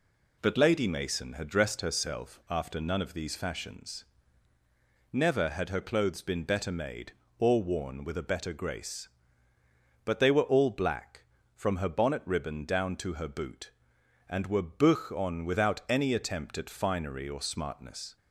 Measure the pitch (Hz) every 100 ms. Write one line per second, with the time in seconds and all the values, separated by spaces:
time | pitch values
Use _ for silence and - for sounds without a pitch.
0 | _ _ _ _ 110 110 151 160 113 73
1 | 71 - 64 65 78 98 104 - 85 -
2 | 80 64 62 - _ 82 - 80 80 95
3 | 87 82 76 - 92 80 - - - -
4 | - _ _ _ _ _ _ _ _ _
5 | _ 123 165 127 80 78 87 95 - 110
6 | 101 82 - 87 78 101 - 87 69 60
7 | 58 _ _ _ 117 120 90 85 67 67
8 | 73 82 76 90 92 76 85 58 - -
9 | - _ _ _ _ _ _ _ _ _
10 | - 110 131 143 135 135 139 104 90 69
11 | - - _ _ _ _ 107 92 92 78
12 | 117 143 - 87 78 76 71 92 95 90
13 | 95 82 78 71 69 - - _ _ _
14 | _ _ - 95 95 101 82 - 151 156
15 | - - 92 85 85 92 107 95 - 127
16 | 139 113 - 90 73 - - - 98 90
17 | 76 67 69 71 - - 73 - 64 -
18 | - - _